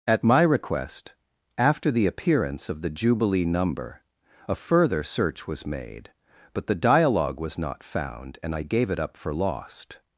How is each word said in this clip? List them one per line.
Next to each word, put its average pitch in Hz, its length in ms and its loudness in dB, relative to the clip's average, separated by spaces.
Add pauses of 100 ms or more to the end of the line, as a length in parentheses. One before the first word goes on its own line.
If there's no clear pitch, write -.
At 110 160 2
my 120 180 6
request, 107 720 0 (440)
after 143 340 2
the 113 160 2
appearance 85 640 -2
of 78 120 -6
the 82 80 -4
jubilee 104 560 2
number, 82 560 -2 (460)
a 98 80 -2
further 135 480 2
search - 440 -2
was 78 180 -8
made, 60 460 -10 (420)
but 98 140 -6
the 107 80 2
Dialogue 101 640 2
was 78 180 -6
not 76 260 -6
found 67 580 -8
and 80 140 -4
I 78 100 -4
gave 110 280 0
it 85 80 -2
up 78 180 -6
for 76 180 -6
lost. - 640 -6 (180)